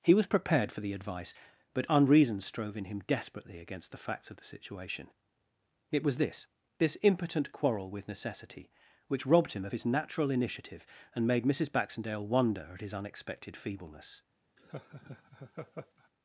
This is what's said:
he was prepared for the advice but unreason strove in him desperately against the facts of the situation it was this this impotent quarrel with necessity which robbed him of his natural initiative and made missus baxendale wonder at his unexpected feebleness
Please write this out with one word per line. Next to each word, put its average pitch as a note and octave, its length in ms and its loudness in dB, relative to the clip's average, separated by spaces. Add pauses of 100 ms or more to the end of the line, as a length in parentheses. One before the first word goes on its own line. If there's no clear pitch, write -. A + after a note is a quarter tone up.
he E3+ 120 8
was G#3 100 4
prepared D3+ 460 2
for - 100 -8
the G2+ 120 -4
advice F#2 400 -8 (400)
but - 160 0
unreason C#3+ 520 8
strove G#2 360 -6
in G2+ 80 -6
him G2+ 220 -6
desperately G#2 520 -6
against F2 320 -12
the - 60 -14
facts - 340 -8
of G2+ 60 -12
the - 80 -18
situation - 640 -12 (840)
it D3 120 0
was C#3 160 2
this - 280 -2 (320)
this D#3+ 240 2
impotent F3+ 480 4
quarrel G#2 400 0
with G2+ 160 -6
necessity - 640 -10 (380)
which C3 180 -2
robbed E3 280 6
him G2 100 -4
of G2+ 100 -6
his A#2 140 -6
natural C#3+ 440 0
initiative B2 560 -2 (280)
and A#2 140 0
made B2 180 2
missus C#3 240 2
baxendale G#2+ 580 -4
wonder G#2+ 460 2
at F#2 80 -12
his G2+ 120 -8
unexpected - 600 -10
feebleness F2+ 680 -12 (2000)